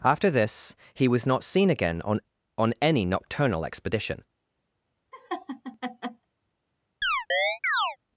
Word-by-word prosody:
After - - +4
this - - 0 0.2
he 130 - +3
was 125 -2 +2
not 130 0 +2
seen 190 0 +4
again 85 - 0
on 105 +1 -1 0.4
on 115 +1 +2
any 150 - +4
nocturnal 95 +2 -1
expedition. - - -4
120 Hz, 90 wpm, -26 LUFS, 100-145 Hz, 0.4 s, After